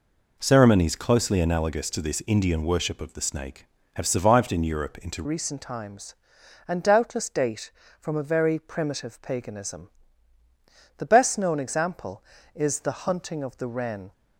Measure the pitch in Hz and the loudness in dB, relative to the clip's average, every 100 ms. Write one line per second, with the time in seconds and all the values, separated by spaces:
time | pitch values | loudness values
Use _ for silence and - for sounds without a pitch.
0 | _ _ _ _ - 135 123 101 82 - | _ _ _ _ 4 8 10 8 4 -2
1 | - 120 - 98 82 85 80 78 - - | 0 2 2 2 2 2 -2 -4 -6 -6
2 | 78 - - 107 92 80 78 87 - - | -4 -6 0 0 2 0 0 -2 -2 -8
3 | - - - 73 67 - _ _ _ - | -12 -8 -8 -6 -12 -14 _ _ _ -8
4 | 85 - 104 123 120 90 82 78 71 - | -2 2 6 6 4 -2 0 -2 -6 -10
5 | 87 - 85 165 - 143 - 120 104 101 | -12 -10 -8 -6 -8 -10 -10 -12 -12 -16
6 | - - _ _ - - - 175 202 208 | -20 -20 _ _ -20 -20 -6 -2 4 4
7 | 233 233 - - 123 107 - _ _ _ | 4 -6 -4 -2 -2 -4 -16 _ _ _
8 | - 151 143 160 160 160 - - 151 135 | -6 -6 -2 0 2 0 -6 -6 -4 -6
9 | 123 - - 127 120 104 101 76 87 _ | -10 -14 -6 -6 -6 -12 -12 -12 -18 _
10 | _ _ _ _ _ _ _ _ _ _ | _ _ _ _ _ _ _ _ _ _
11 | 147 226 254 - 185 151 127 156 175 170 | 6 6 6 -2 -2 -2 -2 -2 -4 -6
12 | 98 95 _ - _ - 147 143 147 135 | -12 -14 _ -20 _ -4 -4 -2 -6 -6
13 | - 180 - 160 131 - 127 120 120 101 | -4 -4 -6 -8 -8 -8 -8 -6 -6 -8
14 | 95 _ _ | -12 _ _